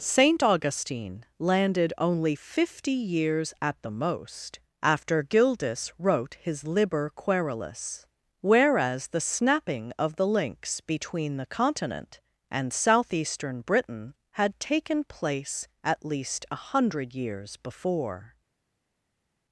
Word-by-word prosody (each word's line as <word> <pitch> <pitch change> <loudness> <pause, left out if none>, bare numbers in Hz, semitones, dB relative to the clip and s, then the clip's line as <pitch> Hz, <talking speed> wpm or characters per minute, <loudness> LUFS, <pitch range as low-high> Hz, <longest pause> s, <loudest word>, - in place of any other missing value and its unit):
Saint 295 +4 +6
Augustine 140 - +1
landed 185 0 +3
only 165 -1 +2
fifty 310 - -2
years 160 - 0
at 145 0 0
the 115 - -8
most 105 - -5 0.2
after 155 +1 +3
Gildas 220 - +2
wrote 165 -8 +1
his 155 -4 -5
Liber 160 -3 +1
Querulus, 175 - -3 0.3
whereas 215 - +5
the 165 - -2
snapping 170 - +1
of 155 0 0
the 190 +3 +1
links 210 -1 -1
between 155 -1 -4
the 130 -1 -8
Continent 260 +6 -2 0.3
and 135 -2 -3
southeastern 160 - +2
Britain 120 - -1 0.2
had 205 -1 0
taken 305 +1 0
place 140 - -4 0.2
at 160 -1 -1
least 140 -4 -4
a - - -9
hundred 195 - +1
years 110 -6 -7
before. 125 - -5
160 Hz, 110 wpm, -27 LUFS, 135-210 Hz, 0.3 s, Saint